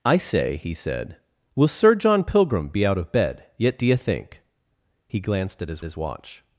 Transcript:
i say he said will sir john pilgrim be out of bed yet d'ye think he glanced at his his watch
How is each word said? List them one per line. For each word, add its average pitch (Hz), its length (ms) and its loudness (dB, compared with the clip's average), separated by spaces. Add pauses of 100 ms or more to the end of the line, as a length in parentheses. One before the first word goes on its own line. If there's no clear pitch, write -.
i 143 140 2
say 73 400 -2
he 82 160 -8
said 62 440 -8 (380)
will 139 120 4
sir 220 280 4
john 208 280 2
pilgrim 127 460 2
be 101 160 0
out 98 120 2
of 87 140 -6
bed 87 340 -2 (120)
yet 123 200 0
d'ye 123 180 4
think - 460 -6 (680)
he 107 120 -6
glanced 95 420 -4
at 80 80 -6
his 80 140 -10
his 82 140 -12
watch - 480 -10 (140)